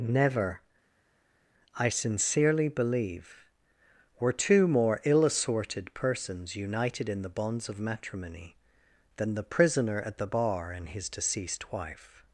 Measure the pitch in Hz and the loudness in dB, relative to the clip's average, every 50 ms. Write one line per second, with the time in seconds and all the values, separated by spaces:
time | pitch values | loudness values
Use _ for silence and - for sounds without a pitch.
0 | 120 113 120 131 139 139 127 120 101 92 90 - _ _ _ _ _ _ _ _ | 0 2 2 4 4 4 4 2 0 0 -2 -8 _ _ _ _ _ _ _ _
1 | _ _ _ _ _ _ _ _ _ _ _ _ _ _ _ - 120 117 - - | _ _ _ _ _ _ _ _ _ _ _ _ _ _ _ 0 0 0 0 0
2 | - 117 107 101 - - - 156 151 151 156 156 151 147 143 135 120 120 123 123 | -2 -2 0 0 -2 0 2 4 4 4 4 4 0 0 0 0 0 0 0 0
3 | 110 95 87 87 90 - - - - _ _ _ _ _ _ _ _ _ _ _ | -2 -2 -6 -10 -14 -18 -20 -20 -20 _ _ _ _ _ _ _ _ _ _ _
4 | _ _ _ _ 120 123 127 - - - 202 202 190 175 147 120 117 113 110 - | _ _ _ _ 0 0 0 0 4 6 6 8 8 6 6 4 6 4 2 2
5 | - 147 147 156 160 143 - - - - 117 110 98 - - 101 92 - _ - | 2 4 6 6 6 4 2 0 -2 0 -2 -2 -2 -4 -8 -10 -10 -10 _ -2
6 | - 131 123 - - - 92 90 90 87 101 104 101 98 104 113 120 127 - - | -2 -2 -2 -2 -4 -8 -8 -8 -8 -10 -8 -6 -4 -4 -2 0 -2 -2 -2 -4
7 | 123 107 101 101 95 95 92 - 107 110 117 117 113 - 104 98 107 113 110 107 | -4 -4 -4 -4 -6 -6 -4 -2 -2 -2 -2 -4 -4 -6 -6 -4 -4 -4 -4 -6
8 | - - - 98 92 85 85 85 82 82 _ _ _ _ _ _ _ _ _ _ | -8 -10 -10 -10 -10 -10 -12 -14 -14 -16 _ _ _ _ _ _ _ _ _ _
9 | _ _ _ - 110 110 107 107 101 _ - - 170 165 - 139 120 110 104 104 | _ _ _ -4 -2 -2 -2 -4 -6 _ 4 4 4 4 4 2 0 0 -2 -2
10 | - 110 101 - 104 98 - 117 117 110 98 90 85 87 90 90 85 73 87 104 | -4 -6 -6 -6 -6 -2 0 0 0 0 0 -2 -4 -8 -8 -10 -10 -10 -10 -10
11 | 90 - - 101 - - - 107 92 82 - - - - - 101 87 82 80 - | -10 -10 -8 -6 -4 -4 -4 -4 -6 -6 -8 -10 -8 -8 -8 -8 -8 -8 -12 -16
12 | - - - - - _ | -20 -20 -20 -20 -20 _